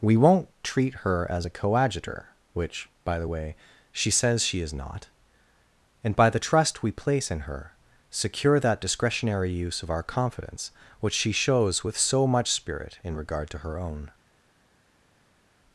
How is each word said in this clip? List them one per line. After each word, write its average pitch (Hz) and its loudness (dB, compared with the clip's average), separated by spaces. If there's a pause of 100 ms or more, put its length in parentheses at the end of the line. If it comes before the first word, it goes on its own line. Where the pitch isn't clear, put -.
"We 110 6
won't 170 6 (140)
treat 131 0 (100)
her 90 0
as 87 -2
a 87 -4
coadjutor, 104 -2 (240)
which, - -4 (140)
by 85 -2
the 82 -2
way, 78 -6 (340)
she - -2
says 117 2
she 90 -2
is 76 -4
not, - -10 (960)
and 107 0
by 113 8
the 113 2
trust - 2
we 110 2
place 139 -2
in 82 -2
her, 71 -8 (380)
secure 143 2
that 113 2
discretionary 101 0
use 87 -4
of 82 -10
our 82 0
confidence - -4 (300)
which 104 -2
she - 0
shows 113 2
with - -4
so 135 2
much 123 2
spirit - -6
in 85 -6
regard 76 -6
to 76 -10
her 78 -8
own." 76 -8 (1600)